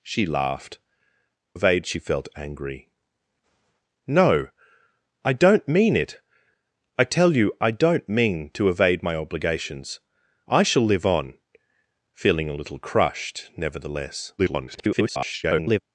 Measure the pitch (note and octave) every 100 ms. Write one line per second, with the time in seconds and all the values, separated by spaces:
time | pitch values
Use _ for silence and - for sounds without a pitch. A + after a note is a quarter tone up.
0 | - - F2+ C#2+ C2+ C#2 - - _ _
1 | _ _ _ _ _ F2 G2 F2+ E2+ E2+
2 | - C#2+ - - D2 D2 C#2 C#2 _ _
3 | _ _ _ _ _ _ _ _ _ _
4 | - D3+ E3+ D#2 C2+ _ _ _ _ _
5 | _ _ - C3 F3+ G#3 - E3+ A3 G#2+
6 | D2 - _ _ _ _ _ _ _ -
7 | B2 E3 F3 C#3 G2+ - A2+ A2 D#3+ E3+
8 | - A2 A#2 E2+ D2+ - G2 F2+ F#2 F2+
9 | F2 D#2+ D#2 E2 E2 E2 - C#2 C#2 -
10 | _ _ _ _ _ D3+ G3+ C#3+ A2 F#2+
11 | G2 E2+ C2+ - _ _ _ _ _ _
12 | _ _ G#2+ E2 D#2 D2 C#2+ C#2+ - A2+
13 | D#2+ - - - - - D#2 D2 C#2+ D2
14 | C#2 - - - F#2 D2 C2 - - -
15 | - - - - E2 D#2+ D#2+ G#2 _